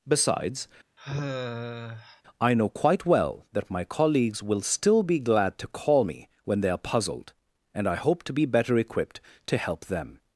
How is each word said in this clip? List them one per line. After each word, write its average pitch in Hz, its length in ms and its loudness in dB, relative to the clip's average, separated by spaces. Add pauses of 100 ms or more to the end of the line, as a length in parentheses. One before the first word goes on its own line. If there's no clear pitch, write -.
Besides, 135 600 0 (1700)
I 120 140 4
know 110 160 4
quite - 360 2
well 101 460 2
that - 180 -4
my 90 140 -4
colleagues 131 580 0
will 104 200 -2
still 220 420 2
be 165 160 0
glad 107 400 2
to - 80 -10
call 143 360 2
me 71 280 -6 (160)
when 101 160 0
they 95 80 2
are 87 80 0
puzzled, 90 560 -4 (400)
and 101 140 -2
I 87 80 0
hope 156 280 -2
to - 100 -10
be 151 120 0
better 117 320 2
equipped - 420 -4 (280)
to 127 100 0
help - 280 -6
them. 80 360 -8 (140)